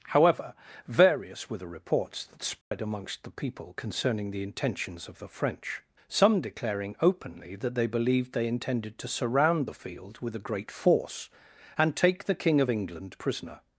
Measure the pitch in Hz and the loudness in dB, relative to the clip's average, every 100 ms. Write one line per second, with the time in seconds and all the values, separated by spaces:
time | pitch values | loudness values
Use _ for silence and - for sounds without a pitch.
0 | - 147 170 - - - - - - 123 | 2 6 6 4 -6 -16 -20 -20 -4 6
1 | 185 143 92 98 - 104 90 82 - 139 | 6 6 -4 -12 -8 -8 -8 -10 -2 -2
2 | 92 - - - - - _ 92 107 104 | -2 -10 -14 -10 -10 -10 _ -6 -4 -6
3 | 95 - - - 135 - 90 - 110 - | -8 -12 -12 -6 -6 -6 -12 -8 -6 -2
4 | 135 107 101 98 98 - 135 101 - 85 | -2 -2 -4 -6 -8 -4 -4 -4 -8 -10
5 | - - 101 - 135 120 - - _ _ | -14 -14 -16 -4 -4 -4 -10 -12 _ _
6 | _ - 208 208 117 - 117 101 101 - | _ 4 6 6 -2 -4 -4 -2 -6 2
7 | 170 180 - 90 85 98 123 123 113 117 | 2 2 -10 -12 -12 -6 -4 0 0 0
8 | 117 127 127 123 117 120 - 123 110 - | 2 2 0 -2 -2 -2 -2 -4 -4 -10
9 | - - 120 131 156 170 117 - - 90 | -8 -4 0 4 4 2 -2 -6 -12 -12
10 | 95 107 120 107 - 101 107 - 180 147 | -14 -8 -6 -6 -4 -4 -6 2 4 4
11 | - - - _ - - - - 160 151 | 2 -12 -14 _ -20 -20 -8 0 0 4
12 | 180 180 - 185 170 147 127 107 92 82 | 2 2 -4 0 4 4 4 2 -2 -8
13 | 95 - 143 - 82 73 _ | -12 -6 -4 -4 -8 -16 _